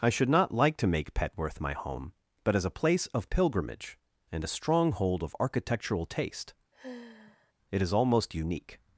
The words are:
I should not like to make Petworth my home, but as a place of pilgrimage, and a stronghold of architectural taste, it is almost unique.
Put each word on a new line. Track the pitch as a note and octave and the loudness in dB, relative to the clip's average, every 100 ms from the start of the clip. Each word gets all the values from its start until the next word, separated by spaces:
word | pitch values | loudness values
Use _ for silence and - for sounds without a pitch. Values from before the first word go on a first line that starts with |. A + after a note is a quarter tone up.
I | A#2+ | 2
should | - B2+ | 2 2
not | D#3+ F#3+ | 4 2
like | A2+ D3 D#3 | 4 2 4
to | G2+ | 2
make | E2 D2+ | 2 0
Petworth | - D2+ - D#2 - | -2 -2 -2 -6 -4
my | D2+ | -6
home, | C#2+ C#2 B1+ C2+ _ _ _ | -4 -6 -8 -10 _ _ _
but | - | 2
as | G2+ | 2
a | F2+ - | 0 0
place | D#3+ F3+ - | 2 2 0
of | A#2+ - | -4 0
pilgrimage, | - F3+ G2+ C2 A1 - - _ _ _ | 2 4 2 -2 -8 -12 -16 _ _ _
and | E2 | -4
a | - | -4
stronghold | - - E3 E3+ A#2 F#2+ F#2 | -4 0 2 2 2 0 0
of | D#2+ - | -4 -4
architectural | C3 B2 - A#2 - F#2+ E2 | -2 -2 -2 -4 -2 -4 -2
taste, | - C3 - - _ _ _ C4 A#3+ A#3 A3 G#3+ _ _ _ _ | -4 -6 -8 -16 _ _ _ -14 -14 -16 -20 -20 _ _ _ _
it | G2 | -2
is | F2+ | 2
almost | G#2 B2+ A#2 - E2 | 2 4 2 2 -4
unique. | D#2+ E2+ - - _ | -2 -4 -6 -20 _